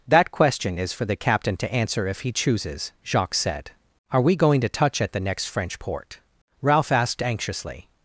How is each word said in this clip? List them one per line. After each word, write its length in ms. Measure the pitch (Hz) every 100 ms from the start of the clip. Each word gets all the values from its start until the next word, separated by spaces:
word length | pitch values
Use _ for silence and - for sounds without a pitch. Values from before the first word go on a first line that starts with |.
| -
that 240 | 156 180
question 460 | - 151 - 104 87
is 160 | 92
for 120 | -
the 100 | 107
captain 420 | 101 - 110 - 95
to 160 | -
answer 340 | 123 110 - 95
if 140 | 98
he 100 | 127
chooses," 640 | - - 110 - 71 - _
Jacques 280 | - 120 90
said. 380 | - - 73 - _ _ _ _
"Are 100 | 131
we 140 | 131
going 260 | 185 156 143
to 80 | 120
touch 320 | - 143 -
at 120 | 104
the 60 | 101
next 260 | 95 95
French 360 | - - 90 -
port?" 420 | - 80 - - _ _ _ _
Ralph 300 | 135 147 147
asked 300 | 127 120 -
anxiously. 680 | 120 113 - - - 64 - _